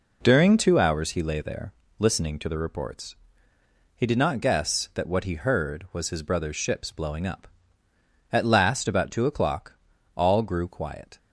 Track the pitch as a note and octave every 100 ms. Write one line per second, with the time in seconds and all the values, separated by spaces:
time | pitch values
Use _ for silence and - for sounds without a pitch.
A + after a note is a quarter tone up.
0 | _ _ - C3+ F#3 A3 - E3+ E2+ D2+
1 | D#2+ F#2 D#2+ D2+ D2 - F#2 _ _ _
2 | G#2+ - D#2+ D2+ E2 D#2+ D#2+ - A#1+ -
3 | - - _ _ _ _ _ _ _ _
4 | A#2 A#2+ D#3 A#2+ B2+ F2 D2 - - -
5 | D#2+ F2+ F#2 D#2+ B2+ A#2 D2 D2+ F2+ F2
6 | E2 E2+ D2+ F2 D#2 D2 - - - -
7 | D#2 D2+ F#2 - - _ _ _ _ _
8 | _ _ _ A#2 A2+ A2 F#2 C3+ - F#2+
9 | D2+ - B2+ - D#2+ C#2+ - _ _ _
10 | _ - F2+ G#2 A2 F2 F2 - D2+ -
11 | - - _